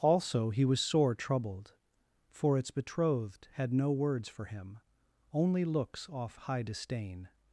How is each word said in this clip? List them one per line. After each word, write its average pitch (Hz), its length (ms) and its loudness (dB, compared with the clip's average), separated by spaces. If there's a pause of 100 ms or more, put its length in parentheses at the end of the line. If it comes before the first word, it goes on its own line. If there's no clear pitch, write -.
Also 147 480 2
he 117 160 2
was 131 160 2
sore 147 320 4
troubled, 110 600 -4 (560)
for 143 280 2
its 131 140 -2
betrothed 131 800 -2
had 127 200 -2
no 135 180 4
words 135 380 0
for - 160 -10
him, 98 340 -12 (540)
only 180 320 2
looks 156 440 -2
off 123 280 -8
high 127 260 -4
disdain. 101 640 -6 (260)